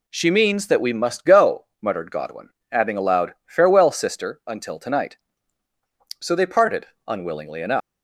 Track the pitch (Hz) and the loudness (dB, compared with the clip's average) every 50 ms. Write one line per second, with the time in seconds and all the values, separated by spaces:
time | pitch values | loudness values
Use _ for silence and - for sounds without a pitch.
0 | _ _ - - - 170 180 214 220 208 101 104 - - 151 110 110 123 117 110 | _ _ -8 -2 -2 0 2 2 2 2 0 -4 -2 0 0 0 0 -2 -2 -2
1 | 117 120 - - _ 160 185 202 170 98 - - _ _ _ _ - 104 90 85 | -4 -4 -4 -2 _ 6 8 8 8 6 2 -4 _ _ _ _ -6 -4 -4 -4
2 | 82 87 - 78 64 - 58 53 - _ _ _ _ _ 127 120 110 113 107 98 | -8 -8 -8 -8 -8 -8 -12 -18 -20 _ _ _ _ _ -2 0 0 0 -2 -2
3 | 95 95 92 90 87 - - _ _ _ - - 170 185 190 196 175 147 - - | 0 0 2 0 0 -2 -6 _ _ _ 0 2 4 6 6 6 4 4 2 -2
4 | - - - - - 98 135 _ _ - 117 104 - - 82 80 - 123 135 139 | -6 -6 -6 -8 -10 -12 -12 _ _ -14 -12 -12 -10 -12 -12 -12 -8 -4 -4 -4
5 | 95 - - _ _ _ _ _ _ _ _ _ _ _ _ _ _ _ _ _ | -4 -6 -12 _ _ _ _ _ _ _ _ _ _ _ _ _ _ _ _ _
6 | _ _ - _ - - 175 170 190 180 - 226 226 214 - - - _ _ _ | _ _ -20 _ -6 -4 0 0 0 0 2 0 2 2 0 -6 -8 _ _ _
7 | _ - 113 98 87 85 78 76 76 76 78 82 82 101 131 117 - _ _ _ | _ -8 -8 -6 -6 -8 -8 -8 -10 -12 -10 -8 -4 -4 -4 -4 -4 _ _ _